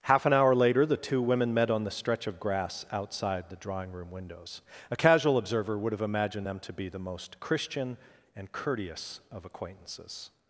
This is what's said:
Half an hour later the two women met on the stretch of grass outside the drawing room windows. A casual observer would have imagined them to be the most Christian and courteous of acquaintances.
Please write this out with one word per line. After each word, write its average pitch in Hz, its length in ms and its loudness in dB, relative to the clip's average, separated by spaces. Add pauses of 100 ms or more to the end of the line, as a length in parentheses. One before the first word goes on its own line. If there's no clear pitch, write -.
Half 135 240 4
an 139 80 6
hour 135 220 8
later 123 300 6
the 156 120 0
two 131 240 0
women 120 320 2
met 117 160 4
on 110 140 0
the 101 80 -4
stretch - 340 -2
of 90 140 -6
grass 95 520 -2
outside 98 580 -4
the 95 60 -12
drawing 95 360 -8
room 90 180 -10
windows. 87 520 -14 (280)
A 123 60 -2
casual 151 440 6
observer 107 400 0
would 110 160 -2
have 104 80 -4
imagined 104 480 -2
them 95 140 -6
to - 120 -12
be 92 160 -6
the 95 100 -10
most 92 420 -10
Christian 131 560 -4 (400)
and 98 160 -14
courteous 101 680 -6 (100)
of 92 140 -14
acquaintances. 90 840 -14 (200)